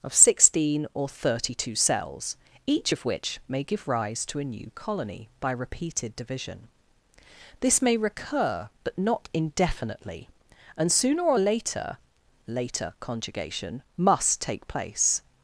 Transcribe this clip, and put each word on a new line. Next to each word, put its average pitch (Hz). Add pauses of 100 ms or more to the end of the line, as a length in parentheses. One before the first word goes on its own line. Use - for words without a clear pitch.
of 151
sixteen 151
or 139
thirty 123
two 113
cells, 87 (300)
each 302
of -
which -
may 135
give 208
rise 113
to -
a 143
new 113
colony 117 (120)
by 135
repeated 123
division. 113 (960)
This 254
may 240
recur, 202 (140)
but -
not 214
indefinitely, 147 (500)
and 170
sooner 294
or 277
later 208 (500)
later 117
conjugation 104 (160)
must 180
take -
place. - (220)